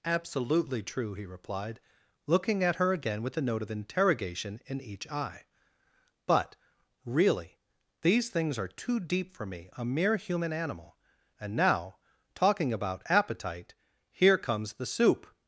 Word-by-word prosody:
"Absolutely 160 -5 0
true!" 105 +1 -5
he 105 +1 -9
replied, 100 +5 -8 0.5
looking 185 +5 +2
at 175 -2 +3
her 185 +1 +4
again 115 - -2
with 130 +6 -5
a - - +1
note 115 -5 -1
of 110 - -6
interrogation 105 - 0
in 135 0 -6
each 105 -6 -10
eye. 145 -1 -6 0.8
"But, - - +3 0.5
really, - - +2 0.4
these 230 +9 +4
things 160 - -1
are 95 - -3
too 235 - -3
deep 185 0 -2
for 130 -13 -9
me, 90 -2 -10
a 120 - -6
mere 175 - +2
human 175 -4 -3
animal. 155 - -6 0.4
And 105 0 -7
now, 95 -3 +2 0.4
talking 185 - +3
about 95 -4 -4
appetite, 90 - +1 0.4
here 190 +1 +7
comes 110 - -3
the 125 +2 -6
soup." 235 - +3
135 Hz, 145 wpm, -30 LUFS, -, 0.8 s, here